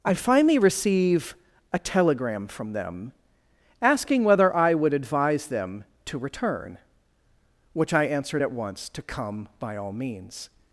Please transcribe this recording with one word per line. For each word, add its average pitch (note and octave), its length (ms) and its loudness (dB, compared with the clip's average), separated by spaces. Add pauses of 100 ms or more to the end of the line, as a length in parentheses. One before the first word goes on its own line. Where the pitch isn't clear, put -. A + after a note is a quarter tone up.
I G3 100 2
finally C#4+ 440 4
receive F#3 760 2 (360)
a F3 80 -2
telegram B2 680 0
from G#2+ 260 -10
them F#2 400 -8 (680)
asking C4 420 2
whether G3 320 6
I E3+ 180 4
would D3+ 200 2
advise C#3+ 540 0
them G2+ 380 -6 (200)
to - 120 -10
return, B2 600 -6 (960)
which D#3+ 200 0
I D3+ 120 4
answered C#3+ 380 -2
at C#3 120 -2
once G#2 380 -8
to - 120 -12
come G#2 460 -8 (100)
by G#2+ 180 -8
all G2+ 160 -8
means. G#2+ 580 -10 (220)